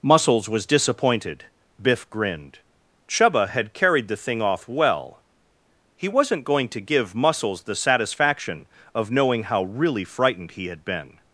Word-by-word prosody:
Muscles 135 -7 +5
was 110 -2 -2
disappointed. 135 -5 +1 0.4
Biff 125 -2 +1
grinned. 90 -11 -5 0.5
Chuba - - +4
had 105 - -3
carried 170 - +3
the 105 - -3
thing 115 -1 -4
off 100 - -1
well. - - -1 0.7
He 185 - -4
wasn't 270 - +1
going 140 -5 +1
to 115 - -8
give 100 +1 -1
Muscles 120 - 0
the - - -6
satisfaction 145 -1 +1 0.3
of 110 0 -3
knowing 130 -4 +2
how 95 - -1
really 110 - -2
frightened 120 -10 -1
he 95 -2 -8
had 85 -3 -13
been. - - -7
115 Hz, 150 wpm, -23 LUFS, 100-145 Hz, 0.7 s, Muscles